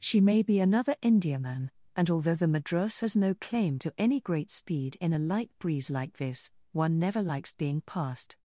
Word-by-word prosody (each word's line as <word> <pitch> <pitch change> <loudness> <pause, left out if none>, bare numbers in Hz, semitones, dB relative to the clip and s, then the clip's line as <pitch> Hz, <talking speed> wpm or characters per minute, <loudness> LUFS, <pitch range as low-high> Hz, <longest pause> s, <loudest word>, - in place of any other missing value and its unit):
She 220 - +5
may 205 +2 +6
be 210 -2 +3
another 230 +10 +3
Indiaman, 135 - +2 0.3
and 180 -2 +2
although 165 0 +2
the 170 +1 +1
Madras 170 +8 +1
has 225 -2 +1
no 190 -2 +3
claim 200 - -1
to 160 +4 -5
any 245 +7 +3
great 170 - -3
speed 140 -11 -3
in 170 -2 0
a 155 - 0
light 195 +9 -1
breeze 150 -7 -2
like 130 -1 -5
this, 130 -2 -5 0.2
one 160 0 +1
never 195 +6 +1
likes 145 -7 -2
being 150 0 -3
passed." 135 - -5
170 Hz, 190 wpm, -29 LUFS, 150-205 Hz, 0.3 s, may